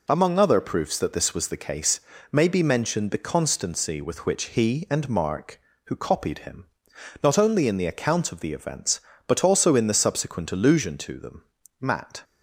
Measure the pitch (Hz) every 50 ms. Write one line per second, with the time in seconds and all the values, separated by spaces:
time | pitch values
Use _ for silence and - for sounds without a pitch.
0 | _ - 139 170 190 180 175 185 208 175 120 95 - - - 87 78 - - -
1 | 95 85 - 85 - - - 85 - - 82 - - - 76 76 80 - - -
2 | _ _ - - - _ - 143 165 180 180 185 165 147 127 120 113 - - 110
3 | 104 101 - - - - - 170 165 143 - - - 87 82 - - - 78 73
4 | 71 78 - - - 92 - - - - - 127 113 113 123 151 175 _ 143 151
5 | 143 123 117 90 80 76 76 71 - - - _ _ _ _ _ _ - 131 -
6 | - - 190 - - - 73 - - - - 95 - _ _ _ _ _ _ -
7 | - - - - - 147 139 202 208 220 226 196 147 113 98 95 90 82 - -
8 | - 147 160 175 160 - 90 82 - 80 73 - - - 67 64 - - - -
9 | _ - - _ _ - 127 - - 180 196 - - 180 143 120 110 107 101 -
10 | - 110 - - - - - - 82 - - 92 104 139 165 156 113 87 71 69
11 | - - 67 65 - 65 - 80 _ _ _ _ _ - _ _ 131 131 110 73
12 | - - - - - _ _ _